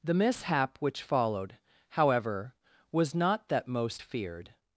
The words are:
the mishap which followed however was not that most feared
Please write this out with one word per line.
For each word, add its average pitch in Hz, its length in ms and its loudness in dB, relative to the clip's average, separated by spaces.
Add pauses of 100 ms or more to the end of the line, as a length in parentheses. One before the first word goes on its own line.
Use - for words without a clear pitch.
the 170 120 0
mishap 180 640 0
which - 240 -4
followed 107 540 0 (320)
however 120 640 0 (360)
was 160 220 0
not 175 360 0
that 135 180 0
most 120 360 -4
feared 87 540 -8 (240)